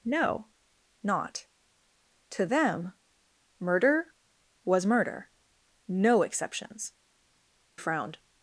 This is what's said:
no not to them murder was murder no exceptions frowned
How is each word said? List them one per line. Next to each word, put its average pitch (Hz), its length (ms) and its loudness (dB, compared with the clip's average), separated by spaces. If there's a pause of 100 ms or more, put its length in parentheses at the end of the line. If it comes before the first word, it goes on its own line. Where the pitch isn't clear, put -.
no - 440 -2 (540)
not 175 440 -4 (840)
to - 160 -2
them 185 500 0 (640)
murder 247 560 2 (500)
was 185 220 2
murder 214 440 0 (580)
no 196 340 4
exceptions - 720 -6 (840)
frowned 156 440 -4 (240)